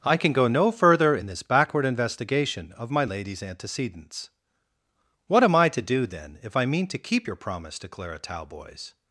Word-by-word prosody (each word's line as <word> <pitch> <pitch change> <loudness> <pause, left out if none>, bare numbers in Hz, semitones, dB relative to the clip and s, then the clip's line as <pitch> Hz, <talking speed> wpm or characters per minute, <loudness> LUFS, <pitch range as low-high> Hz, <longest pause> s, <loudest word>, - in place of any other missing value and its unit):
I 155 - +3
can 165 -2 +1
go 130 -2 +4
no 175 - +3
further 170 -8 +5
in 100 - -7
this 90 -3 -10
backward 150 -1 +2
investigation 125 - -3
of 115 +5 -12
my 145 0 +1
lady's 100 -3 -8
antecedents. 90 - -9 1.0
What 240 +6 +6
am 200 - +5
I 170 0 +7
to 125 - -5
do, 125 +1 -1
then, 75 -4 -15
if 110 - -15
I 130 -1 +2
mean 165 +8 -1
to - - -7
keep 240 +1 -2
your - - -7
promise 85 -7 -10
to - - -15
Clara - - -12
Talboys?" - - -13
130 Hz, 190 wpm, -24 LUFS, 100-155 Hz, 1.0 s, I